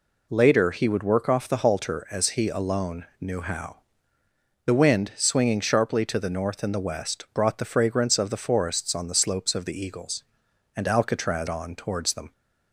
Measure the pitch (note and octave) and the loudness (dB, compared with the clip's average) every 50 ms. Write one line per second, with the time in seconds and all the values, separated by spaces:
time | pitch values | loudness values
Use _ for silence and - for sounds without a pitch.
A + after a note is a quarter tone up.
0 | _ _ _ _ _ _ A#2+ A2 A#2 C#3 D3 A2+ F#2 F2 F2+ - B2+ A2+ G#2 G2 | _ _ _ _ _ _ 4 6 6 8 8 6 4 2 2 0 0 0 0 0
1 | G2+ G2+ G#2+ A#2 - - B2+ B2+ - - C3+ A#2+ - A#2+ G#2 F#2 - - E2 D#2 | 2 2 2 2 4 2 0 0 0 -2 -4 2 4 4 2 2 -2 -4 -6 -6
2 | - - G#2 F#2+ F2 - - B2+ A2+ G#2 - G2 F#2+ F#2+ F#2+ G2 F#2+ F2 E2+ E2+ | -8 -8 -4 -2 -2 -2 0 0 -2 -2 -2 -2 -2 -2 -2 -2 -2 -4 -6 -10
3 | - _ _ _ - F#2+ F#2 F2+ E2 F2+ F2 D#2+ E2 - - _ _ _ _ _ | -14 _ _ _ -8 -6 -6 -6 -6 -6 -6 -6 -8 -12 -14 _ _ _ _ _
4 | _ _ _ _ _ _ _ _ _ _ _ _ _ - A#2+ B2+ D#3 D3+ B2 G2 | _ _ _ _ _ _ _ _ _ _ _ _ _ 0 4 6 6 6 6 4
5 | G2+ - - - - - - C3+ B2 A#2+ A2 G#2 - - - A2 A2+ - - A2+ | 0 -4 -4 -2 -2 0 2 2 2 2 0 0 0 2 2 2 2 2 0 -2
6 | A2 - - G#2+ G2+ F#2 F2+ F#2 G2 G2+ G2 - - G2+ G2+ G2+ F#2+ F#2 D#2 D#2+ | -2 0 -2 -4 -2 -2 -4 -2 -2 -4 -4 -4 -4 -4 -2 -2 -4 -4 -6 -6
7 | - - - _ - _ _ - G#2+ A2+ - - - - - B2 A#2 A2+ A2+ B2+ | -8 -8 -10 _ -12 _ _ 2 2 2 2 0 -8 0 2 2 2 4 2 0
8 | A#2+ A#2+ - - G2+ G2+ A2+ - - - B2 A2 F2 E2+ - - - - - F2 | 2 2 2 0 0 -2 -4 -6 -2 0 0 0 0 0 -4 -4 -4 -4 -4 -4
9 | F2 E2+ F2+ - - G#2+ F#2+ F#2+ - - - F#2+ F2+ F#2 D#2+ F#2 G2 F#2 - F2 | -6 -2 0 0 0 0 -2 -2 -2 -2 -4 -2 -4 -6 -6 -6 -8 -8 -8 -12
10 | F2 - - - _ _ _ _ _ _ _ _ _ _ _ A2 G2+ G2 G#2+ A#2 | -10 -10 -10 -10 _ _ _ _ _ _ _ _ _ _ _ -4 0 2 2 2
11 | A2 - A#2 - - - E2+ E2 E2 F2 E2+ E2 E2 E2+ F2 - - A#2 F#2+ F2 | 2 2 -4 -4 -2 -4 -4 -2 -4 -4 -6 -6 -8 -10 -12 -10 -6 -6 -4 -2
12 | D#2+ - - - - E2+ _ _ _ _ _ _ _ _ | -4 -4 -6 -6 -12 -16 _ _ _ _ _ _ _ _